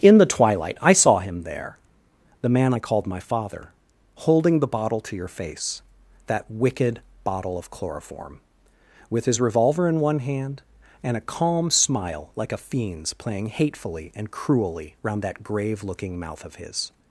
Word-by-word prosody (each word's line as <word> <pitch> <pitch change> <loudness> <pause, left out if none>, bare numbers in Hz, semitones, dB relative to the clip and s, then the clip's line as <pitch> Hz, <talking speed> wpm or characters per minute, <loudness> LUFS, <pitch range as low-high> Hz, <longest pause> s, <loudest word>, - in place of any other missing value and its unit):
In 205 +2 +12
the 195 - +10
twilight, 105 - +2
I 175 +5 +9
saw 190 0 +8
him 90 -2 -8
there 80 - -10 0.6
the 125 - 0
man 130 +1 +4
I 120 - +1
called 110 -2 -1
my 90 -2 -6
father 110 +1 -6 0.4
holding 160 0 +4
the 140 - +2
bottle 110 -2 -2
to 110 - -9
your 90 0 -7
face, - - -6 0.4
that - - -2
wicked 120 +1 0 0.2
bottle 95 -2 -4
of 85 - -13
chloroform, - - -11 0.7
with 115 0 -1
his 125 -1 +2
revolver 125 +9 +3
in 160 -1 +2
one 150 0 +1
hand, 135 +1 -5 0.4
and 120 -2 -2
a 110 - -8
calm 170 0 +1
smile 90 - +3
like - - -5
a - - -2
fiend's 90 - -5
playing 110 -2 -6
hatefully 105 - -4
and 105 0 -9
cruelly 90 - -2
round 105 -2 -4
that 95 -2 -6
grave 105 0 -4
looking 95 -2 -8
mouth 80 -3 -11
of - - -16
his. - - -6
115 Hz, 170 wpm, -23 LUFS, 95-140 Hz, 0.7 s, In